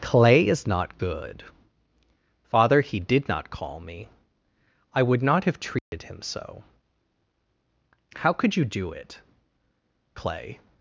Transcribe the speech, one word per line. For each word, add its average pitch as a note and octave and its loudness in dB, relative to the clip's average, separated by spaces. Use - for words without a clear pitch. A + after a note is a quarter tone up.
"Clay A#2+ 6
is - 0
not F2+ -4
good, D#2 -8
father A#2 4
he A2 -4
did B2+ 0
not D#2 -6
call D#2 -10
me. E2+ -14
I C3 2
would B2 2
not D3 2
have - -2
treated - -8
him F2 -18
so. - -12
How E3+ 0
could G#3+ 0
you D#3+ 2
do F#2+ -6
it, - -16
Clay?" - -8